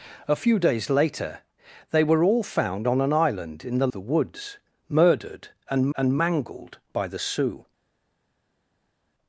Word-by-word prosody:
A 150 - +3
few 230 +5 +2
days 120 - +1
later, 145 +3 0 0.5
they 155 0 +4
were 160 +1 +3
all 220 +6 +3
found 105 - -2
on 125 +2 +2
an 135 +2 +1
island 100 - -1
in 125 0 -2
the 135 +1 +2
The 100 - -9
Woods, 285 - -3 0.3
murdered 165 +3 +2 0.2
and 135 0 +1
and 135 0 +1
mangled 165 -5 -2
by - - -2
the - - -8
Sioux. - - -3
145 Hz, 140 wpm, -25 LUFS, 125-165 Hz, 0.5 s, they